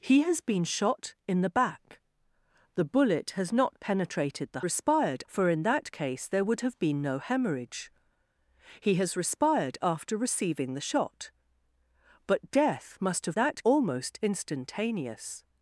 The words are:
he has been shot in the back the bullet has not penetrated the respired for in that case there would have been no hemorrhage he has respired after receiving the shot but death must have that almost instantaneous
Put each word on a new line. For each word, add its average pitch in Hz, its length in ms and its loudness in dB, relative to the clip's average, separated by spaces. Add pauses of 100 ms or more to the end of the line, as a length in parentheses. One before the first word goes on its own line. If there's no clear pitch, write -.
he 277 200 6
has 339 180 2
been 190 220 0
shot - 500 -2 (140)
in 180 140 2
the 190 80 2
back - 520 -2 (720)
the 180 100 0
bullet 202 480 2
has 190 220 -4
not 254 260 2
penetrated 165 720 -2
the 131 120 -8
respired 185 640 0
for 185 220 2
in 160 140 2
that 240 280 0
case 131 340 -4
there 196 180 0
would 226 180 -2
have 247 180 -4
been 147 220 2
no 135 180 -2
hemorrhage 185 720 -4 (880)
he 196 160 2
has 185 220 0
respired 185 640 0
after 170 340 -2
receiving 165 580 -2
the 143 60 -6
shot - 520 -2 (920)
but - 240 0
death 262 520 0
must 185 240 -2
have 170 120 -2
that 254 300 -2
almost 214 580 0
instantaneous 180 1200 -6 (160)